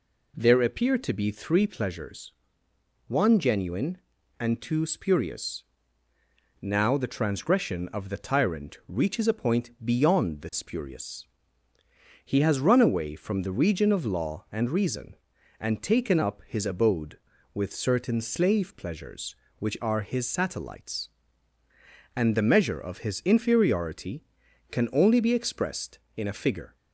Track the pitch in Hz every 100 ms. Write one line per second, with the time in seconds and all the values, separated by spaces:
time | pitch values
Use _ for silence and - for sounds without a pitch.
0 | _ _ _ - 117 123 120 - 247 254
1 | - 104 104 104 - 170 208 - 101 85
2 | 69 - - _ _ _ _ _ _ _
3 | _ 123 214 220 131 104 92 90 147 180
4 | _ _ _ _ 117 117 - 156 160 -
5 | - 180 87 57 - - _ _ _ _
6 | _ _ _ _ _ _ 98 104 107 139
7 | 123 - 107 98 - 190 - 90 90 107
8 | 95 98 - 139 127 80 73 - - 92
9 | 190 - 220 - 120 117 - _ 113 123
10 | 147 190 95 73 80 - - 85 71 64
11 | - - - _ _ _ _ _ _ _
12 | _ - - 135 156 135 147 254 202 92
13 | 76 78 - 98 92 95 180 190 208 196
14 | 123 90 78 78 _ 107 120 170 190 95
15 | - - _ _ _ _ 113 107 - 240
16 | 247 165 104 - - 110 98 92 113 87
17 | 78 - _ _ _ 101 101 - - 123
18 | 123 117 110 - 180 214 185 - 92 78
19 | 67 50 - - _ _ 107 - 117 110
20 | 98 127 123 - 180 - 64 50 - -
21 | - _ _ _ _ _ _ _ - -
22 | _ - 117 107 107 196 139 78 - 92
23 | 110 - 175 226 - 233 190 90 82 -
24 | 92 139 _ _ _ _ _ - 120 139
25 | 196 240 226 240 - - 82 - - -
26 | _ - 101 - 147 92 64 _ _